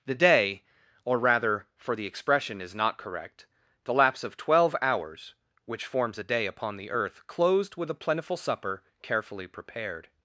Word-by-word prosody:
The 135 - -2
day, 100 - +6 0.4
or 125 0 +1
rather 120 -4 +3
(for - - -4
the 110 -3 -4
expression 115 -3 0
is 90 +3 -12
not 110 +1 0
correct) - - -11 0.4
the - - -3
lapse 130 -1 +5
of - - -9
twelve 165 +1 +4
hours, 120 -12 -2 0.3
which - - -7
forms 120 -5 -2
a 105 - -9
day 115 -3 +1
upon 105 +2 -6
the 100 +2 -12
earth, - - -3
closed 190 +2 +1
with 170 -1 -5
a 160 - -7
plentiful 165 +3 -2
supper 95 - -4 0.2
carefully 100 -4 -4
prepared. - - -10
120 Hz, 170 wpm, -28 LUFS, 105-155 Hz, 0.4 s, day